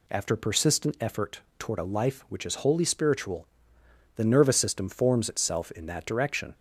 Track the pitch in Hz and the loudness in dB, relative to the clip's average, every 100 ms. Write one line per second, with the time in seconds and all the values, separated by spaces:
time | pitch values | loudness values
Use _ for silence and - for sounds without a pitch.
0 | _ 101 - 110 110 - 156 - 151 - | _ -6 -2 -2 0 2 2 2 -2 -4
1 | 113 - 104 - _ _ - 107 87 104 | -6 -4 -6 -6 _ _ -6 -4 -4 0
2 | 127 - - 95 87 - 135 165 170 - | -2 -2 -12 -10 -8 0 0 2 0 0
3 | 151 135 104 82 - _ _ _ _ _ | 0 0 -2 -8 -10 _ _ _ _ _
4 | _ - 110 131 139 - 107 - 95 - | _ 0 4 6 6 4 0 -2 -6 2
5 | 127 123 104 - - 85 - - 82 87 | 2 4 0 -2 -2 -2 -4 -12 -8 -8
6 | - 113 143 - 69 - | -4 -2 -2 -4 -8 -14